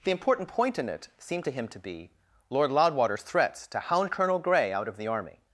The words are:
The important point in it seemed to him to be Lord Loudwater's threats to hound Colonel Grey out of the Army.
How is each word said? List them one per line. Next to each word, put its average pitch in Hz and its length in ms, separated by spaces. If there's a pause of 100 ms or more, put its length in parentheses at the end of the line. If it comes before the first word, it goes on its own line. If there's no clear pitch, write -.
The 190 80
important 185 380
point 254 300
in 123 100
it 78 300
seemed 175 260
to 147 80
him 123 160
to 101 120
be 87 300 (400)
Lord 135 220
Loudwater's 139 500
threats - 460
to 107 120
hound 185 320
Colonel 185 280
Grey 156 320
out 101 160
of 101 80
the 107 120
Army. 107 320 (140)